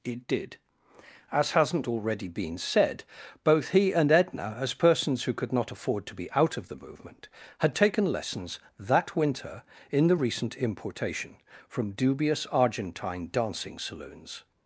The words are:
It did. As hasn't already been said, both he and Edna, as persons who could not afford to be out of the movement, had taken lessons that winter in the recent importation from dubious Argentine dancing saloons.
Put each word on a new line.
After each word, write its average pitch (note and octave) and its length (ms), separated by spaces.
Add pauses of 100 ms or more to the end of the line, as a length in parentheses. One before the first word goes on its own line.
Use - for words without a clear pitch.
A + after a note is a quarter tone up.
It B2 240
did. - 300 (720)
As C#3+ 200
hasn't D#3+ 360
already A2 400
been F2 300
said, - 480 (400)
both D#3 240
he F#3+ 240
and D#3 180
Edna, C3 480
as C3 140
persons D#3 500
who B2+ 100
could A#2+ 200
not B2 180
afford G#2+ 380
to G2+ 80
be F2+ 160
out D3+ 260
of G2+ 120
the C#2+ 60
movement, - 520 (320)
had D3+ 160
taken G#3 300
lessons F#2+ 540 (200)
that B2 360
winter C#3+ 460 (300)
in D3+ 160
the F3+ 80
recent B2+ 420
importation - 840 (300)
from G#2+ 240
dubious C3+ 560
Argentine F#2 840
dancing - 440
saloons. - 680 (200)